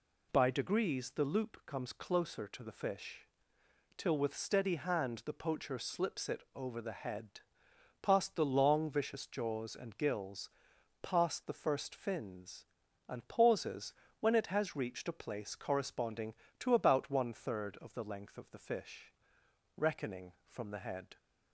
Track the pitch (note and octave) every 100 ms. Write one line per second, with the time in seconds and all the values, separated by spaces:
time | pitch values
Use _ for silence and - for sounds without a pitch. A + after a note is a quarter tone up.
0 | _ _ _ C#3 B2+ B2+ B2+ G#3+ G#3+ C3
1 | A#2+ - C#3+ F#3+ - - - C3+ B2+ -
2 | - F3+ E3+ - G#2 - A2 - B2 G2
3 | - - - _ _ _ _ _ _ -
4 | F#3+ D3+ C#3 - - G3 F#3+ D#3+ E3 F3
5 | C3 A#2 - - E3+ D#3 - B2+ - -
6 | F#3+ - - A#2+ - - C3 A#2 A2 G#2+
7 | C3 G#2+ A2 - _ _ _ _ _ _
8 | - F#3+ - - D3 C3 C#3 D3+ D#3 C#3
9 | C#3+ - - - A#2 A2 A2 - B2 -
10 | D3 A2+ F#2+ G2+ - _ _ _ _ _
11 | - F3+ E3+ - - - D#3+ C#3+ - -
12 | - F#3 G#2 F2+ F2+ - _ _ _ _
13 | - B2 - - A#3 A3 - G#2 - _
14 | _ _ A3 A#3 - G3 G3+ C#3+ B2 -
15 | - - - G#2 G#2 - - C#3 C3 -
16 | A#2 A2 A2 - - _ B3+ A#3 E3 C3
17 | - C3+ A#2+ A2 - A2 G2+ - - -
18 | G#2 G2+ G2+ - - A2 - A2 - -
19 | - _ _ _ _ _ _ - D#3 -
20 | B2 F#2 F2+ _ _ - G#2 G2+ G#2+ F#2+
21 | F#2 - _ _ _